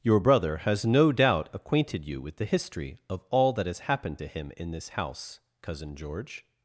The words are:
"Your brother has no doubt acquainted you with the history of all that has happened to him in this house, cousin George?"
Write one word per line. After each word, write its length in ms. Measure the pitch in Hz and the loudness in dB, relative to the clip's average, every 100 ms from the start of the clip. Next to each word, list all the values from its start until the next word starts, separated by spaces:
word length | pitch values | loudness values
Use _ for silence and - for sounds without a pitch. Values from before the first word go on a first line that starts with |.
"Your 160 | 113 107 | 6 4
brother 420 | 107 131 82 78 | 6 4 4 -2
has 260 | - 104 | 0 2
no 260 | 113 131 156 | 4 6 6
doubt 380 | 127 131 85 - | 6 4 4 -2
acquainted 540 | - - 151 147 87 | -10 0 0 0 -4
you 160 | 73 67 | -6 -8
with 160 | 67 - | -8 -6
the 80 | |
history 540 | 107 180 - 90 69 - _ | -2 -2 -2 -8 -10 -12 _
of 140 | 95 _ | -10 _
all 200 | 131 131 | 2 2
that 120 | 110 90 | 2 -4
has 140 | 87 | -6
happened 400 | - 139 82 73 | -4 -4 -4 -8
to 100 | 73 | -8
him 240 | 80 71 - | -8 -10 -8
in 140 | 85 | -8
this 180 | 82 - | -8 -8
house, 500 | - 78 - - - _ _ | -6 -6 -8 -16 -18 _ _
cousin 340 | - 76 76 | -10 -10 -10
George?" 500 | 73 76 80 143 - _ _ | -10 -8 -8 -10 -16 _ _